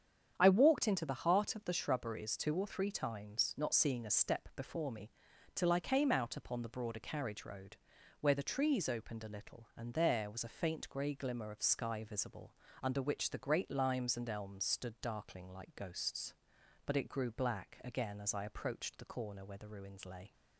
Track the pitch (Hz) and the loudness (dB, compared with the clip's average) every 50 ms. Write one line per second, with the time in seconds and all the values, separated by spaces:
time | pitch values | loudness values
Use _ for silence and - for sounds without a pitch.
0 | _ _ _ _ _ _ _ - 190 196 190 208 269 320 294 - - 220 196 - | _ _ _ _ _ _ _ 8 8 8 10 10 10 8 8 6 2 2 2 2
1 | 160 143 127 - - 170 180 202 208 - - 208 - - 175 - - - 135 123 | 0 -4 -4 0 4 6 6 6 4 0 -6 -6 -4 -2 -2 -2 2 2 0 2
2 | - 117 110 - 104 107 - - - 151 151 180 202 208 - - 190 208 196 - | 0 -4 -4 -4 -4 -6 -6 -2 0 0 0 0 -2 -2 -2 -2 -2 -2 0 -2
3 | - 120 113 104 104 104 104 - - - - - 151 - - - - 147 131 120 | -2 -2 -2 -4 -8 -6 0 0 0 0 2 -2 -2 2 2 2 2 2 0 0
4 | 117 107 - - - - - - _ - - - 135 - - 170 156 139 113 107 | 0 0 0 0 2 2 0 -2 _ -10 -8 -8 -8 -4 -4 -2 -2 -2 -4 -6
5 | 101 - _ _ _ - - - - - _ - 180 175 175 180 - - 262 277 | -10 -12 _ _ _ -20 -20 -20 -20 -12 _ 2 4 4 4 4 2 2 2 2
6 | 302 277 190 135 120 - - 139 - - 123 120 117 113 - 127 123 117 110 110 | 4 4 4 2 0 -2 -4 -8 -4 -4 -4 -2 -2 -4 -4 -2 -2 -2 -4 -6
7 | - - - 151 139 113 104 - - 117 107 98 98 98 - _ _ _ - - | -6 -4 -4 -2 -2 -2 -4 -6 -8 -8 -10 -10 -10 -12 -16 _ _ _ -20 -20
8 | - - - _ - 143 143 131 - - - - 285 311 285 214 - - 120 113 | -20 -20 -14 _ 2 2 4 4 0 -2 0 2 4 4 4 2 2 0 -2 -2
9 | - - 117 110 110 107 107 104 - - - - 110 _ _ - 117 120 117 156 | -4 -6 -8 -6 -6 -6 -8 -8 -10 -12 -16 -16 -18 _ _ -8 -8 -2 2 4
10 | 170 160 123 113 104 104 107 117 - 120 - - - 160 160 151 - - - 135 | 4 4 4 4 0 -2 -4 -6 -8 -8 -4 0 0 0 0 -2 -6 -6 -4 -2
11 | 143 147 143 - - 127 120 120 110 107 107 - - - - - 120 117 113 110 | -2 -2 -2 -2 -2 -2 -2 -2 -4 -6 -4 -2 0 0 0 0 0 -2 -2 -2
12 | 113 107 107 101 - 101 - 98 95 101 _ _ - - - - - 131 123 139 | -4 -4 -6 -6 -6 -6 -10 -12 -14 -14 _ _ -20 -20 -12 -2 -2 0 2 2
13 | 127 143 - - - - - 123 - 139 151 180 196 - 151 139 131 131 127 127 | 2 2 0 0 0 -2 -2 -4 2 4 4 4 4 0 2 2 4 4 4 2
14 | 123 120 - 120 120 117 107 104 101 98 98 95 - - - - - 120 113 _ | 0 0 0 -2 0 -2 -2 -2 -4 -6 -6 -4 -2 -2 -2 -2 -2 -6 -6 _
15 | - 120 110 107 - - - 92 90 92 92 92 - - _ - 101 90 87 - | -4 -2 -2 -2 -6 -8 -10 -10 -10 -8 -10 -10 -12 -12 _ -8 -8 -8 -6 -4
16 | - - - - - - - _ _ _ _ _ - - - _ _ - 135 139 | -6 -4 -4 -6 -8 -10 -10 _ _ _ _ _ -20 -20 -20 _ _ 0 0 0
17 | - - - 139 131 120 110 - 131 123 110 98 90 _ - - - 127 - 131 | -2 0 -2 -2 -2 -2 0 0 0 0 0 -2 -6 _ -16 -12 -10 -6 -4 -2
18 | 117 104 104 104 104 101 - 101 101 107 _ - - 135 120 - - - - - | -2 -2 -4 -6 -4 -4 -2 -2 -4 -4 _ -4 -4 -4 -4 -4 -8 -10 -8 -10
19 | - - - 131 113 104 101 98 95 101 98 98 107 107 107 101 98 98 98 92 | -14 -8 -6 -6 -6 -6 -6 -10 -8 -10 -10 -10 -10 -10 -10 -10 -10 -10 -12 -12
20 | - 92 92 90 95 104 _ _ _ _ _ | -12 -10 -10 -10 -12 -14 _ _ _ _ _